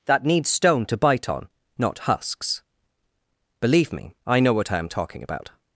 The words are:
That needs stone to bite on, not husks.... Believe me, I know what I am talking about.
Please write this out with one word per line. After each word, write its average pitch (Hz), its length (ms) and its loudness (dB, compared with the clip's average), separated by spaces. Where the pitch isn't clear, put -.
That 135 200 2
needs 160 240 2
stone 147 380 2
to 113 100 -2
bite 139 320 2
on, 67 180 -6
not 120 220 -2
husks.... - 640 -4
Believe 143 340 2
me, - 180 -10
I 123 140 2
know 127 140 4
what 107 180 0
I 90 80 0
am 85 100 -6
talking 82 320 -8
about. - 300 -10